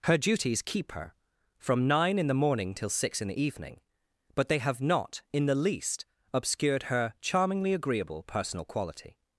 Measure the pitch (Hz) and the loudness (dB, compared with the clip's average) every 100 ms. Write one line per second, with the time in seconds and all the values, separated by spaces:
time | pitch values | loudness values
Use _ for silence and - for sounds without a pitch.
0 | - 165 180 226 127 113 - 208 151 82 | 2 2 4 2 2 -2 -2 -4 -4 -10
1 | 78 _ _ _ _ _ - 123 131 147 | -12 _ _ _ _ _ 0 2 4 4
2 | 175 196 151 131 147 120 92 98 104 - | 2 2 2 2 2 2 -2 -4 -4 -2
3 | - - 101 92 147 - 71 - _ _ | -2 -4 -4 -2 -2 -2 -12 -12 _ _
4 | _ _ _ - 135 156 131 123 139 170 | _ _ _ 0 2 2 2 0 2 2
5 | - - _ 143 143 139 175 185 - - | 0 -12 _ 0 4 4 2 -2 -4 -6
6 | - _ _ 131 - - 147 135 - 123 | -8 _ _ -2 0 0 2 0 0 0
7 | 113 - - 185 190 196 190 190 143 113 | 0 -4 0 2 2 0 0 0 0 -2
8 | 87 78 - 107 92 90 80 110 90 - | -2 -8 -6 -4 -4 -6 -4 -4 -4 -8
9 | - _ _ | -20 _ _